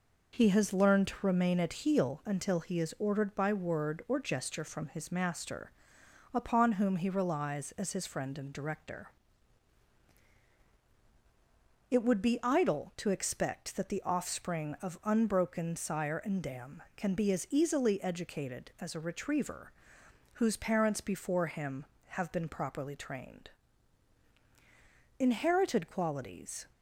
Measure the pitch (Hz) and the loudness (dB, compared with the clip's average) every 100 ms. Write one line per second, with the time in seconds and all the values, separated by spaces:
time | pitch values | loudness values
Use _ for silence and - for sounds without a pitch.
0 | _ _ _ - 220 196 202 185 196 196 | _ _ _ 4 6 6 4 4 6 6
1 | 190 - 196 180 180 180 170 - 302 285 | 4 0 0 2 4 2 0 0 2 4
2 | 131 135 226 190 - 175 - 175 160 - | 2 -2 -4 -2 0 0 0 -2 -2 -2
3 | 208 208 202 - 196 208 175 160 151 160 | 0 2 0 0 0 0 0 0 0 -4
4 | - 277 - 135 - - 156 - 147 165 | -2 -4 0 -4 -4 -8 -8 -8 -8 -8
5 | - 180 180 160 - - 52 _ - - | -6 -2 -2 -4 -8 -10 -12 _ -20 -20
6 | - - - 247 - 233 233 190 202 185 | -20 -20 -4 -4 2 4 4 4 2 2
7 | 185 190 180 151 147 143 139 - 190 190 | 0 0 0 0 -2 -6 -8 -6 -4 -4
8 | - 156 135 143 139 143 147 151 - - | -6 -6 -6 -6 -8 -6 -6 -8 -10 -14
9 | - _ _ _ _ _ _ _ _ _ | -14 _ _ _ _ _ _ _ _ _
10 | _ _ _ _ _ _ _ _ _ _ | _ _ _ _ _ _ _ _ _ _
11 | _ _ _ _ _ _ _ _ _ 254 | _ _ _ _ _ _ _ _ _ 2
12 | 226 220 226 233 247 294 269 147 - - | 4 4 4 2 2 4 4 0 -4 -4
13 | 208 185 - - 156 - - - 185 196 | -2 0 -2 -2 -2 -2 -8 -6 -4 -4
14 | - 180 - - - 170 151 - 190 165 | 0 -2 -2 -8 -4 -4 -4 -6 -8 -6
15 | 214 220 220 190 175 - 165 165 - 156 | 0 2 4 2 2 -2 -4 -4 -4 -2
16 | 147 160 220 190 147 127 127 165 - - | -2 -2 -2 -4 -4 -8 -12 -16 -20 -4
17 | 208 180 202 185 - 277 330 302 247 196 | -2 2 2 0 0 2 2 4 2 2
18 | 185 175 165 - 135 123 - - 175 165 | -2 -4 -6 -6 -8 -8 -14 -12 -10 -6
19 | 165 165 - 294 202 - - _ - - | -6 -6 -2 0 0 -6 -16 _ -20 -20
20 | - - _ - 226 - - 220 220 208 | -20 -20 _ 0 0 0 0 4 4 0
21 | - 190 - 180 - - 143 135 139 _ | -4 -4 0 0 0 -2 -6 -6 -12 _
22 | _ - 170 175 160 - 143 - 139 143 | _ -4 -2 -2 -6 -4 -4 -4 -8 -10
23 | - 135 - 53 - _ _ _ _ _ | -10 -10 -12 -18 -20 _ _ _ _ _
24 | _ _ _ _ _ _ _ - - - | _ _ _ _ _ _ _ -20 -20 -20
25 | _ _ 254 220 320 359 381 214 165 - | _ _ 2 4 4 4 4 2 0 -2
26 | 165 143 110 87 - - - _ | -2 -2 -8 -12 -12 -12 -14 _